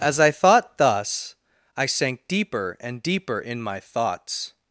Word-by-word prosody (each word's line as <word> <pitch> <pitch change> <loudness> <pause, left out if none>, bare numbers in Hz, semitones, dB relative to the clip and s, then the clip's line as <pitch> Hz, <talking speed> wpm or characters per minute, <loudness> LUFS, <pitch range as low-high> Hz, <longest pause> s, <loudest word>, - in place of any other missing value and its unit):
As 145 +1 +2
I 155 -1 +8
thought 190 +11 +5
thus, 105 -8 +1 0.4
I - - 0
sank 130 -4 -1
deeper 200 +1 -3
and 120 0 -9
deeper 190 +6 -2
in 120 0 -8
my 100 -3 -6
thoughts. 95 -1 -4
140 Hz, 155 wpm, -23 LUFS, 115-185 Hz, 0.4 s, I